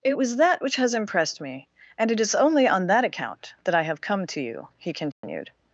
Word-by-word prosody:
It 270 +1 +1
was 250 -2 -1
that 345 +3 +4
which 270 0 -1
has 250 -2 +2
impressed 180 -9 -1
me, 135 -1 -12 0.3
and 225 +1 +1
it 225 -1 +1
is 215 0 +2
only 280 -2 +5
on 190 -5 +2
that 225 +6 +5
account - - -6
that 180 -2 +2
I 165 - +5
have 160 -1 -4
come 200 -3 -3
to 150 - -7
you," 120 -4 -9
he 170 - -8
continued. 150 -3 -9
205 Hz, 230 wpm, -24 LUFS, 160-250 Hz, 0.3 s, only